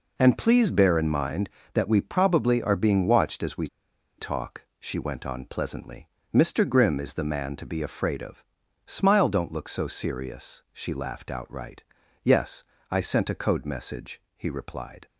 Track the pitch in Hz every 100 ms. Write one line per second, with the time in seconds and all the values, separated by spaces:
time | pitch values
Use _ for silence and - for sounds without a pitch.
0 | _ _ 131 120 220 247 214 98 95 82
1 | 80 76 69 80 101 _ _ 113 95 107
2 | - - 190 170 117 120 - 95 107 98
3 | 92 117 78 - 80 - 78 _ _ _
4 | _ _ - 67 58 - _ _ - 85
5 | 73 67 71 64 64 - 71 62 57 58
6 | - _ _ 117 165 - 160 127 104 71
7 | 71 - 76 73 69 71 65 80 76 -
8 | 90 69 55 - _ _ _ _ - -
9 | 196 208 135 90 85 78 - - 76 -
10 | 85 65 65 58 - - _ - - 69
11 | 67 60 - 64 55 65 58 53 _ _
12 | _ _ 123 104 - - _ _ _ 95
13 | - 120 98 95 - 82 73 65 - 64
14 | 58 - _ _ 85 69 - 69 58 -
15 | -